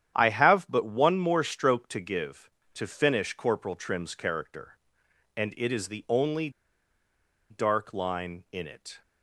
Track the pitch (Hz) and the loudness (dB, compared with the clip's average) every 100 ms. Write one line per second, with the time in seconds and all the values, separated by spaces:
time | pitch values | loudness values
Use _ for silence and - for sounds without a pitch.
0 | _ - 113 107 151 196 - 123 107 110 | _ 2 2 6 6 6 4 -2 0 2
1 | 156 185 170 170 143 - 135 120 _ 113 | 2 4 0 0 0 0 2 2 _ -10
2 | 90 92 73 - - _ _ - 107 - | -4 -4 -4 -10 -20 _ _ -10 -10 2
3 | 147 120 92 - 123 107 101 90 - 92 | 2 2 -4 -4 -2 -2 -4 -8 -4 -6
4 | 85 - 92 82 - 78 - _ _ _ | -6 -6 -4 -4 -8 -16 -18 _ _ _
5 | _ _ _ - 107 - 120 120 92 107 | _ _ _ -6 -6 -2 -2 -2 -6 -10
6 | - 120 151 156 156 - _ _ _ _ | -2 0 0 -2 -6 -10 _ _ _ _
7 | _ _ _ _ _ 104 107 107 - 95 | _ _ _ _ _ -2 0 0 -2 -4
8 | 92 90 90 87 _ 92 78 - - - | -2 -2 -6 -10 _ -10 -10 -12 -18 -20
9 | _ _ | _ _